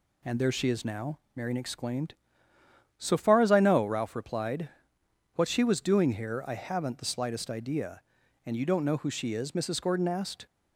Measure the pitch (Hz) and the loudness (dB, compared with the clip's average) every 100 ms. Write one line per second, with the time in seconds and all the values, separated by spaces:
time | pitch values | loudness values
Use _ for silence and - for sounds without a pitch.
0 | _ _ 127 120 131 - 131 117 113 104 | _ _ -6 0 0 2 0 0 -4 -6
1 | 127 151 _ - 120 123 127 - 120 123 | -8 -10 _ -8 -4 -4 -6 -8 -4 -4
2 | 156 - _ _ _ _ _ _ _ _ | -6 -10 _ _ _ _ _ _ _ _
3 | - 170 - 220 220 202 196 160 104 110 | 0 2 6 6 8 6 8 6 2 -2
4 | 110 120 - 113 110 143 156 _ _ _ | -4 -6 -6 -4 -4 -4 -8 _ _ _
5 | _ _ _ - 170 - 240 190 180 202 | _ _ _ -2 0 2 2 2 4 4
6 | 160 107 113 117 139 117 - 185 143 117 | 4 0 -4 -6 -6 -10 -6 -4 -4 -6
7 | 127 - 123 113 - 113 117 151 92 92 | -8 -4 -4 -4 -6 -8 -4 -4 -4 -10
8 | _ _ _ _ - 117 143 185 147 151 | _ _ _ _ -6 -4 0 0 0 -2
9 | 147 - 123 107 143 180 160 170 180 180 | -4 -4 -4 -4 -4 -4 -4 -4 -2 0
10 | 175 180 190 - - _ _ | 0 -2 -6 -10 -18 _ _